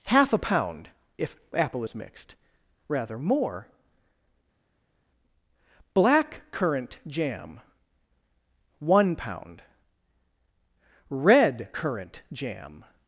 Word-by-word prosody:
Half 270 +1 +5
a - - +6
pound; - - -2 0.3
if - - -5 0.2
apple 125 -3 -1
is 110 - -8
mixed, - - -14 0.5
rather 110 -1 -4
more. 240 - -1 2.3
BLACK 295 +10 +4
CURRANT 145 - -2
JAM. 135 - -5 1.2
One 185 +3 +5
pound. 85 - -11 1.5
RED 140 - +5
CURRANT 115 - -6
JAM. 75 +2 -9
145 Hz, 80 wpm, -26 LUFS, -, 2.3 s, a